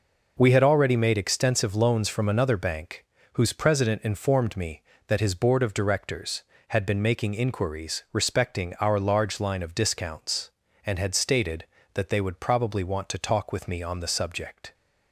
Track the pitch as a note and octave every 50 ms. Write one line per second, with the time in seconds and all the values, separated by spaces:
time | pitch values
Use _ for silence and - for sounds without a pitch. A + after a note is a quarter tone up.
0 | _ _ _ _ _ _ _ - B2+ B2+ B2+ C3 C3 C#3 D#3 D3 C#3+ B2+ B2+ A#2
1 | A2+ A2+ A2 G2+ F#2 - - - - B2+ B2 - - G#2+ F#2 G#2+ A2+ A#2+ A#2+ A2+
2 | G#2+ - - - G#2+ G#2 G2+ A#2 C3+ C3 A#2+ F#2 - F#2 D#2+ D#2 D#2+ _ - -
3 | _ _ _ _ _ _ _ - A#2+ - - - - D#3 D#3 C3+ C3 A2 A2 G2+
4 | - A2 G#2 - - - C3+ C3 A#2+ G#2+ - F#2 F2+ E2 D2+ - _ _ _ _
5 | _ - G#2+ G2+ A2 G2+ F2+ - - A#2+ B2+ C3 B2+ A2 F#2+ - G2+ G2+ G2+ F#2
6 | - - F#2 - - - - - _ _ _ _ _ _ - A2+ F#2+ F#2 G2+ G2+
7 | G#2 A2+ A#2+ - - G#2 G#2 G#2 B2 C3 A#2 - G2+ D#2+ D#2 D#2 D#2+ D#2 - -
8 | - _ - G#2+ - - - B2+ B2 - - - F2+ F2 F#2 - G#2 G#2+ G#2+ G2+
9 | G2 G2+ G2+ G#2+ A2 G2 - - G#2 G2 F#2+ F#2 F2 E2 E2+ - A2 - - -
10 | F#2 E2 D#2+ D2+ _ - - - - - _ _ _ _ _ _ _ G#2+ G2 E2
11 | G2 G2 F#2 - - - C3+ B2+ G#2+ D#2+ E2 D#2+ - _ _ _ _ _ _ -
12 | F#2+ - A2 G#2 G2 F#2+ F2+ _ - - B2 A#2+ A#2+ A2 G#2 G#2 F2+ F2 G2 G2
13 | F#2 _ - - - - A2+ G#2 - - - F#2+ - - F2+ E2+ F2 E2+ F2+ F2+
14 | E2+ E2 - - F#2 E2+ - - D#2+ - - _ - - _ _ _ _ _ _
15 | _ _